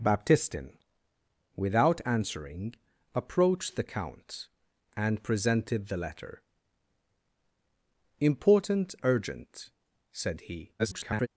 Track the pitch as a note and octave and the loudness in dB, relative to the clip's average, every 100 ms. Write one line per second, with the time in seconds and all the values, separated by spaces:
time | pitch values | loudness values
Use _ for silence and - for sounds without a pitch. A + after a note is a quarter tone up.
0 | A2 G#2 - D#3 - D#2 C2+ - _ _ | 2 0 4 4 4 -8 -10 -18 _ _
1 | _ _ _ _ _ - G2 G#2+ D3 E3+ | _ _ _ _ _ -4 0 4 4 2
2 | B2+ A2+ G2+ - C#2+ E2 G#2+ - _ _ | 0 0 0 -6 -10 -8 -8 -10 _ _
3 | _ B2 - - F#3 F#3 - - - G#2+ | _ -6 -2 2 4 2 -4 -6 -6 -6
4 | E2 A1+ - - - _ _ _ _ - | -6 -10 -18 -16 -16 _ _ _ _ -2
5 | G#2+ G#2+ - A2 A2+ A#2 - A2+ G2+ F#2 | 0 0 0 0 2 0 0 -4 -2 -6
6 | D#2 - - - _ _ _ _ _ _ | -6 -8 -16 -16 _ _ _ _ _ _
7 | _ _ _ _ _ _ _ _ _ _ | _ _ _ _ _ _ _ _ _ _
8 | _ _ D3 D3 - G#3 G3 G3+ F#3 - | _ _ 0 4 6 6 4 -2 -2 -2
9 | C3 B2 - - - - - _ _ _ | 0 2 0 -10 -14 -20 -20 _ _ _
10 | _ - - E2 - E2+ F#2+ _ A2+ F#2+ | _ -8 -6 -6 -10 -12 -12 _ -4 -4
11 | - G#2+ B2 | -6 -4 -2